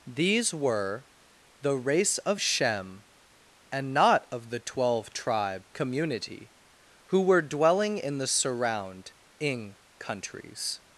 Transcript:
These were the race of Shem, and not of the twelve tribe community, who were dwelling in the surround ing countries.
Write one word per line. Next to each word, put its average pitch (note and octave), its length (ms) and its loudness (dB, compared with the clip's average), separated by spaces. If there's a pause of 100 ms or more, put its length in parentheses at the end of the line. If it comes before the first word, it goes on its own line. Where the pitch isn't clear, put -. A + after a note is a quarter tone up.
These F#3 460 0
were A#2 540 -2 (560)
the C#3+ 140 2
race C#3 440 2
of G3+ 220 0
Shem, G2+ 680 -2 (640)
and C3+ 240 -4
not F#3 380 6
of A#2 180 -10
the A#2 120 -4
twelve A#2+ 520 0
tribe G2+ 600 -2
community, C3 800 -4 (540)
who F#3+ 140 4
were F#3 200 6
dwelling E3+ 560 2
in C#3+ 200 -4
the C3+ 100 -2
surround A2 840 -2 (300)
ing A#2+ 340 -4 (240)
countries. - 800 -10 (180)